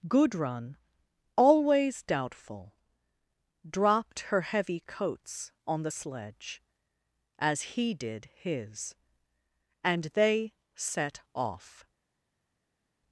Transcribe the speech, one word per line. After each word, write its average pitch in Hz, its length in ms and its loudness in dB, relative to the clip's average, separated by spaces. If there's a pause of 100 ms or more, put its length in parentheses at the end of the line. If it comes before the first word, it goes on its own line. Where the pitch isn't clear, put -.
Gudrun, 151 680 2 (580)
always 277 640 6
doubtful, 113 720 -6 (960)
dropped 208 520 2 (100)
her 196 100 4
heavy 180 380 -2
coats - 720 -6 (160)
on 160 160 -2
the 156 80 -2
sledge, - 760 -10 (760)
as 151 240 0 (140)
he 233 200 0
did 110 380 -8
his, 110 640 -8 (880)
and 170 220 0
they 214 480 2 (220)
set - 460 -6 (140)
off. 107 500 -8 (1300)